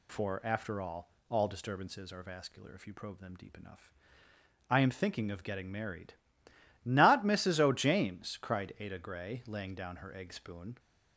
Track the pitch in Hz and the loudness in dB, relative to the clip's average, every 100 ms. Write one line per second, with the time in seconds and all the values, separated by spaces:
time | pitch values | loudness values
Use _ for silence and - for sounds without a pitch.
0 | - - 101 95 113 113 - 101 92 85 | -10 -4 -2 0 0 -2 -2 -6 -4 -8
1 | - _ _ 117 104 98 - 95 92 - | -12 _ _ 2 2 0 -8 -6 -8 -10
2 | 92 92 90 92 - - 104 98 - 95 | -12 -12 -12 -12 -14 -16 -18 -14 -14 -12
3 | 107 92 92 92 101 - - - - _ | -12 -12 -14 -14 -16 -16 -18 -20 -20 _
4 | _ - - _ _ _ _ 131 131 - | _ -20 -20 _ _ _ _ 6 6 4
5 | 202 156 107 101 - 98 92 101 110 85 | 0 0 -4 -4 -6 -6 -6 -6 -6 -8
6 | 90 - _ _ - - - _ 120 131 | -14 -20 _ _ -20 -20 -20 _ 2 8
7 | 175 269 208 208 196 160 143 127 139 196 | 10 10 4 2 2 6 6 6 4 4
8 | 113 90 - - - 110 95 - 104 95 | 0 -4 -10 -10 -2 -2 -2 -8 -8 -8
9 | 85 87 90 123 117 104 95 95 90 87 | -8 -8 -6 -8 -6 -6 -6 -6 -6 -8
10 | 98 95 90 - - 85 90 120 _ _ | -10 -10 -10 -12 -12 -12 -12 -12 _ _
11 | _ | _